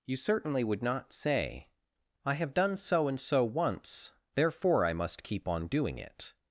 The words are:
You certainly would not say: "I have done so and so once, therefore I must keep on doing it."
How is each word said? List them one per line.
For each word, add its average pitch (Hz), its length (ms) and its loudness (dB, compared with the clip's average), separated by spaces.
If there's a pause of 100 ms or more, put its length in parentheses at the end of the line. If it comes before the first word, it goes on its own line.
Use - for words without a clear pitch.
You 131 120 -4
certainly 151 460 0
would 107 180 0
not 123 320 -2
say: 80 560 0 (560)
"I 139 100 0
have 147 180 -4
done 190 240 2
so 165 300 2
and 135 120 -2
so 135 240 2
once, 120 680 -2 (240)
therefore 156 500 2
I 85 80 2
must 82 300 -4
keep - 240 -4
on 82 200 0
doing 101 300 -2
it." - 360 -14 (160)